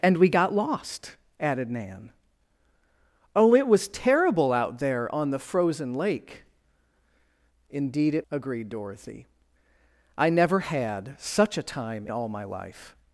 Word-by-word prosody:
"And 180 0 +6
we 185 +2 +7
got 180 +1 +3
lost," 210 +9 -4 0.2
added 130 -5 -2
Nan. 110 -1 -10 1.2
"Oh, 220 +3 +7
it 260 +2 +6
was 200 -3 +5
terrible 255 - +3
out 120 0 -1
there 125 -5 -2
on 150 -1 -1
the 135 - -2
frozen 155 -3 -1
lake!" - - -4 1.3
"Indeed 150 +2 -1
it," 160 - -2
agreed 125 -6 -6
Dorothy. 100 -3 -12 0.9
"I 150 - +4
never 175 +3 +4
had 125 - -5
such 210 0 +1
a - - -3
time 110 -5 -8
all 120 -1 -4
my 105 -1 -9
life." 95 -1 -13
140 Hz, 135 wpm, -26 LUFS, 120-180 Hz, 1.3 s, we